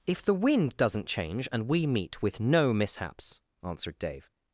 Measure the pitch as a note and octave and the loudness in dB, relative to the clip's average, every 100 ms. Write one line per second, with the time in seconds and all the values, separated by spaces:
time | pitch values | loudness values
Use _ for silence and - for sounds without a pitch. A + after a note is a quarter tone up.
0 | - F3+ - F#3+ B3 C#4+ C#3+ - A#2+ G#2 | -4 -2 0 2 4 4 2 2 2 2
1 | - - D#2+ G#2 B2+ A#2 A2+ E3+ D3+ A#2+ | -2 -4 -2 -4 -4 -4 0 0 2 0
2 | E2+ - G#2 - A2 E3 C#3 G#2+ G#2 - | -2 -2 -4 0 2 4 4 2 0 -2
3 | F2 - - - _ _ F2+ E2 - - | -6 -6 -8 -8 _ _ -10 -8 -8 -6
4 | E2 C2+ - _ _ | -6 -8 -16 _ _